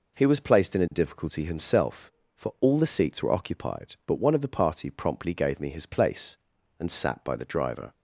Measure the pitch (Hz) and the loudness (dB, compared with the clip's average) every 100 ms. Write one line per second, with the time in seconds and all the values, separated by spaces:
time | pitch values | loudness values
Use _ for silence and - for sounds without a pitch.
0 | _ - 135 143 - 107 92 95 87 - | _ 0 2 2 6 4 4 0 0 0
1 | 80 - 80 - 78 80 - 113 65 - | -2 -2 -8 -6 -6 -2 2 2 2 -6
2 | - _ _ _ 110 _ 131 147 160 - | -20 _ _ _ -10 _ 2 4 2 2
3 | 80 - 57 90 - - - 50 - - | 0 -2 -2 -2 -4 -8 -6 -8 -14 -14
4 | - 76 143 156 139 - 82 78 69 - | -4 0 2 2 -2 0 0 0 -10 -4
5 | 85 - 87 87 71 69 71 73 - - | -4 -2 -6 -2 -2 -2 -6 -8 -6 0
6 | 104 - - - _ _ _ _ 85 - | 0 0 -8 -10 _ _ _ _ -2 0
7 | 71 - - 62 - 80 64 58 50 _ | 0 -4 -6 -6 -4 -2 -2 -4 -14 _